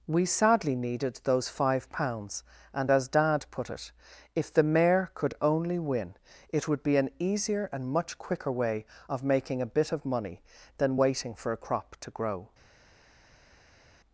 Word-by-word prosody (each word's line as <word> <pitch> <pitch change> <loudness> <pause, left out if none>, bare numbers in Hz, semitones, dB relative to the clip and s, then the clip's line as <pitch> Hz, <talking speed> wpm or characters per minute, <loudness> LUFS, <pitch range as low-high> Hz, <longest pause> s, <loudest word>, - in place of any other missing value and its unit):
We 170 +3 +3
sadly 205 - +4
needed 125 +1 -3
those 130 -2 +2
five 130 -2 0
pounds, 110 - -4 0.3
and, 135 0 0
as 135 -2 +5
Dad 155 0 +3
put - - -6
it, - - -9 0.4
if 160 -2 -2
the 160 - +7
mare 170 +4 +4
could 145 - -2
only 165 +4 +2
win, 120 - -3 0.4
it 155 0 -1
would 145 -3 0
be 145 -1 +3
an 135 -1 +3
easier 205 +2 0
and 130 -2 -5
much 165 +6 -1
quicker 170 -6 -4
way 115 -4 -1 0.2
of 135 -2 -4
making 135 -1 +1
a - - 0
bit 150 +7 +1
of 160 -4 -3
money 120 -7 -4 0.4
than 135 -1 +2
waiting 130 -2 +2
for 115 +2 -4
a - - -6
crop - - -5
to - - -11
grow. 105 -5 -5
135 Hz, 165 wpm, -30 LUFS, 125-160 Hz, 0.4 s, the